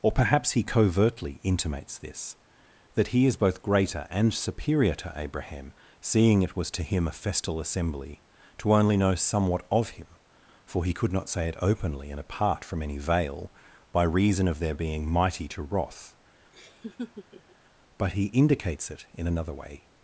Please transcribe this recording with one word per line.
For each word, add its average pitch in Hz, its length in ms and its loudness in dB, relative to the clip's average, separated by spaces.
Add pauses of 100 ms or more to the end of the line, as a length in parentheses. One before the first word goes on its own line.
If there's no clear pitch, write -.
Or 110 100 4
perhaps 139 400 2
He 113 120 2
covertly 98 800 2
intimates 82 540 -2
this - 380 -14 (580)
that 107 160 2
He 123 160 4
is 131 120 2
both 95 260 2
greater 98 460 0
and 104 240 2
superior 113 640 0
to 80 200 -12
Abraham 71 560 -8 (300)
seeing 110 400 4
it 90 160 -2
was 87 140 -4
to 92 120 -6
him 87 240 0
a 78 40 -2
festal 82 500 -4
assembly, 76 640 -6 (340)
to 107 160 2
only 104 240 6
know 95 180 4
somewhat 92 560 0
of 113 200 2
Him: - 160 -16 (580)
for 87 180 -2
He 87 120 -2
could - 180 -2
not 95 160 -4
say 85 180 -2
it 80 140 -4
openly 76 480 -2
and 71 100 -8
apart - 460 -2
from 85 160 -6
any 73 160 -6
veil, 78 540 -2 (400)
by 87 120 2
reason 92 440 4
of 78 120 0
their 78 160 -2
being 78 340 -4
mighty 85 400 0
to - 120 -10
wrath, 76 540 -6 (1800)
but 90 140 0
He 98 140 0
indicates 113 640 0
it - 220 -16
in 82 140 -6
another 82 280 -2
way. 71 340 -14 (180)